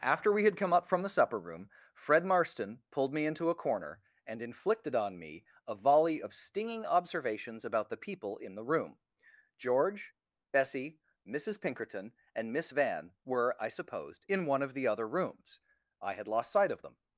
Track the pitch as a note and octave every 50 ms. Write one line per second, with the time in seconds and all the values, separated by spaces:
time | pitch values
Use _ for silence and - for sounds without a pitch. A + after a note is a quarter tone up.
0 | - B2+ D3 E3 - G#3+ G3+ G#3 G#3 G#3+ - - G3+ F3+ E3+ F3 - - F#3+ F3
1 | F#3+ F#3+ - E3+ B2 - A#2 G#2 E2 E2+ E2 E2+ F#2+ G#2 _ - - _ _ -
2 | - - D3 E3 F3 F#3+ F#3 F3+ E3 E3 - - G#2 G2 A2+ B2+ _ _ - D3
3 | C3+ C3 C#3+ D#3 D3+ D#3 D#3 - E3+ E3 E3+ - - D3 A#2 G2 D#2+ D2 D#2+ -
4 | _ _ _ _ _ - A2+ A#2 A#2 A#2+ A#2 - - F#3+ A3 A3 - D3+ B2 A#2
5 | G#2 G2+ F#2+ F2 D#2+ D#2 D2+ F2 _ _ _ - _ - G#2+ G2+ G2 C3+ C#3+ D3+
6 | D#3+ E3+ D#3 - - G#2 - - - - _ G3+ A3 A#3 A3+ A3+ G#3+ - E3+ F3
7 | F3 E3+ - E3+ C3 A#2+ G#2+ G#2 - A#2+ A2+ A2 - A2+ G#2+ A2 G#2+ - A2+ -
8 | - G#3 F#3+ - - G2+ G#2 - A#2 G#2 F#2 G#2 A2+ B2 D#3+ D#3 G#2 D2+ - _
9 | _ _ _ _ _ - - _ _ _ _ _ - B2 B2 C3 D3+ G3 G#3 G3+
10 | - - _ _ _ _ _ _ _ _ - C#3 C3+ - - C3+ C3 D#3 D#3 _
11 | _ _ _ _ _ F#2+ A#2 D3+ - G#3+ G3+ - - E3 B2 - A2+ - - G2
12 | F#2+ A2+ _ _ _ _ _ A2+ A2+ A2+ A#2 D3+ E3 - C3 C#3+ C#3 A#2+ F2+ D#2
13 | D#2 F2+ _ _ _ C3 B2+ B2 A#2+ B2 - - A2 A2+ - - - - - F#2
14 | D2 D2 - - _ - G3 F#3+ F3 D3 C#3 C3+ C#3 C3+ B2+ C#3 C3 A#2 G#2+ G#2
15 | A2+ G#2+ C3 F3+ F3 A2+ - _ _ - - - _ _ _ _ _ _ _ _
16 | G2+ G2 F#2+ G2 G#2 G#2+ A2 A#2 B2+ - - G3+ G3+ E3 A2+ - - - - _
17 | _ _ _